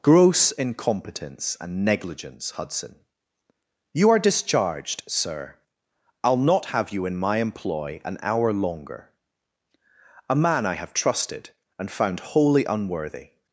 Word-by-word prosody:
"Gross 175 +4 +8
incompetence 120 -6 -4
and 90 +4 -5
negligence, 95 -7 -3
Hudson. - - -7 1.0
You 200 +9 +5
are 225 - +7
discharged, 205 -3 +1
sir. - - -3 0.7
I'll 125 +1 +4
not 165 +9 +3
have 115 -2 -1
you 95 -2 -4
in 90 0 -4
my 100 +4 0
employ 80 -10 -5
an - - -7
hour 110 +2 +1
longer. 85 -7 -6 1.2
A 130 - +1
man 165 +1 +2
I - - -1
have - - -10
trusted - - -1 0.3
and - - -7
found 90 -2 -2
wholly 145 -2 +3
unworthy." 90 -8 -5
110 Hz, 125 wpm, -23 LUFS, 90-145 Hz, 1.2 s, Gross